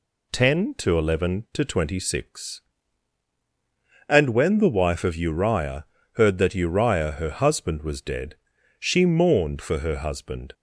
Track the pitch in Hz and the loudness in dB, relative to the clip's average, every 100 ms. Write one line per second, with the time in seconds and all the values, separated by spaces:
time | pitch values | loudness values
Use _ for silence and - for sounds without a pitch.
0 | _ _ _ - 127 156 240 285 - 85 | _ _ _ 2 2 2 -2 -2 0 2
1 | 78 80 87 95 - - 147 - 78 95 | 2 0 0 -2 -6 -6 -2 -2 -2 -4
2 | - 69 - - - - _ _ _ _ | -4 -6 -8 -16 -16 -16 _ _ _ _
3 | _ _ _ _ _ _ _ _ _ _ | _ _ _ _ _ _ _ _ _ _
4 | - 147 143 113 160 214 208 104 90 85 | 2 4 4 2 2 4 2 4 2 2
5 | 95 82 85 78 107 107 71 69 - _ | -2 -2 -2 0 0 0 -2 -8 -14 _
6 | _ - 107 92 92 92 85 92 117 90 | _ 2 2 4 0 0 0 2 2 0
7 | 76 73 80 - 143 151 - 80 78 69 | -2 -4 -8 0 0 0 -4 -4 -6 -8
8 | - 64 65 - _ _ _ _ - 180 | -8 -8 -10 -16 _ _ _ _ 0 2
9 | 180 165 180 123 78 71 - 80 80 73 | 4 4 4 2 0 -6 -4 -4 -2 -4
10 | 73 69 - 64 65 - | -6 -8 -10 -12 -12 -18